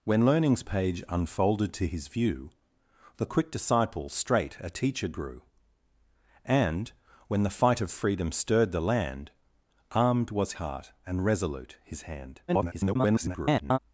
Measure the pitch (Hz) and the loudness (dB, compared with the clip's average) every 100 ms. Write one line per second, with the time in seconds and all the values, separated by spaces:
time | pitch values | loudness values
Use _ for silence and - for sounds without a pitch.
0 | - 107 120 156 156 120 - 101 95 87 | 2 4 4 4 4 2 0 0 0 -2
1 | - 87 85 - 98 107 104 - 87 82 | -4 -2 -2 0 2 2 -2 -2 -4 -4
2 | 73 113 117 67 67 _ _ _ _ _ | -6 -2 -2 -2 -10 _ _ _ _ _
3 | - - 110 - 160 101 - 117 110 80 | -20 -8 0 0 0 -6 2 2 2 -2
4 | 71 - - 117 76 - 87 - 135 127 | -6 -6 0 0 0 -8 -10 -2 -4 -2
5 | 90 76 71 64 _ _ _ _ _ _ | -6 -6 -8 -10 _ _ _ _ _ _
6 | _ _ _ _ - 135 92 85 117 - | _ _ _ _ 0 2 2 0 -6 -12
7 | _ - _ 101 101 - 123 120 90 - | _ -20 _ 0 0 2 2 2 -2 -2
8 | 107 95 82 - - 113 110 85 85 117 | 0 0 -2 -2 2 4 4 2 0 0
9 | 76 67 71 _ _ _ _ _ _ 110 | -2 -6 -14 _ _ _ _ _ _ 2
10 | 123 123 113 104 98 - 80 67 - _ | 4 2 0 -2 -2 -4 -6 -8 -12 _
11 | - 92 95 85 85 67 65 - - 80 | -6 0 2 2 0 -4 -10 -20 -14 -12
12 | - 73 65 67 - 175 85 85 95 127 | -10 -12 -12 -14 0 0 0 -2 -2 2
13 | 107 110 - 85 78 131 71 131 _ | 2 2 0 -2 0 0 2 -2 _